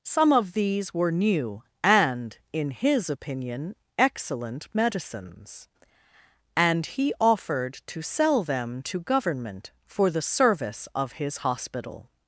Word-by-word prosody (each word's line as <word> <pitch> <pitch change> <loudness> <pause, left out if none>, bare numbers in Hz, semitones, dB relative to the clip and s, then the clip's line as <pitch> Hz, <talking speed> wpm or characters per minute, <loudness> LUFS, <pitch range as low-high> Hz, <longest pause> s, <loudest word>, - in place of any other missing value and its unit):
Some 315 -2 +5
of 215 -9 +3
these 200 -1 -1
were 175 0 +1
new, 160 - 0 0.2
and, 130 - +4
in 150 -2 -3
his 255 - +1
opinion, 135 - -6 0.2
excellent 135 - 0
medicines; 115 - -4 0.9
and 165 -1 +4
he 275 +1 -1
offered 145 - +2
to 160 - -9
sell 290 - +2
them 130 -6 -4
to 180 +4 -4
government 140 - -2
for 195 -2 +2
the 165 -2 -2
service 170 - +2
of 135 -2 -2
his 145 -2 -5
hospital. 125 -1 -5
165 Hz, 120 wpm, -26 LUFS, 125-210 Hz, 0.9 s, Some